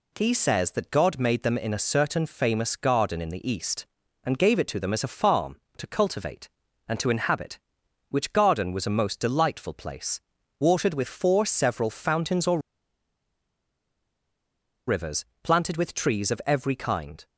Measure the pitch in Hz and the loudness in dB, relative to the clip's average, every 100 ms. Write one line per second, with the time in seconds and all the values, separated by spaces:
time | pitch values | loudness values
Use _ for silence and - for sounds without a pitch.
0 | _ - 220 240 - 104 92 - - 143 | _ -2 0 2 2 2 2 -2 0 2
1 | 180 139 123 120 120 120 110 104 - 143 | 2 2 0 2 0 0 -2 -4 0 0
2 | 147 165 160 - 120 110 113 - 135 123 | 2 0 -4 0 0 2 -2 -2 0 2
3 | 104 85 82 87 127 113 - - - _ | 2 0 -4 -4 -4 -4 -4 -8 -10 _
4 | _ _ - 131 190 226 - 98 92 110 | _ _ -4 2 4 2 0 -2 -2 -2
5 | 131 - 208 135 71 67 _ - - - | -4 0 2 2 0 -12 _ -16 -8 0
6 | 208 - 87 - - _ _ _ - 113 | 0 0 -8 -10 -18 _ _ _ -8 -2
7 | 127 113 - 156 - - _ _ _ _ | 0 0 0 -2 -4 -14 _ _ _ _
8 | _ 139 - 214 208 139 90 92 110 107 | _ -4 0 4 4 4 0 -2 0 0
9 | 104 - 117 139 160 - - 78 80 67 | 0 -2 -2 2 0 -2 -12 -10 -12 -10
10 | - - _ _ _ _ 151 180 202 147 | -8 -10 _ _ _ _ 2 4 2 0
11 | 123 - 180 190 214 - 127 - 113 - | -4 0 2 2 0 0 0 0 -4 -2
12 | - 160 160 180 175 175 - _ _ _ | -2 -2 0 0 2 0 -4 _ _ _
13 | _ _ _ _ _ _ _ _ _ _ | _ _ _ _ _ _ _ _ _ _
14 | _ _ _ _ _ _ _ _ - 95 | _ _ _ _ _ _ _ _ -2 -2
15 | 80 73 - _ - 170 170 165 170 - | -2 -6 -10 _ 2 2 2 -4 -4 -2
16 | 151 104 101 117 - 143 139 131 - 92 | 0 0 -2 -2 0 0 0 -4 -2 -4
17 | 73 76 - | -4 -14 -20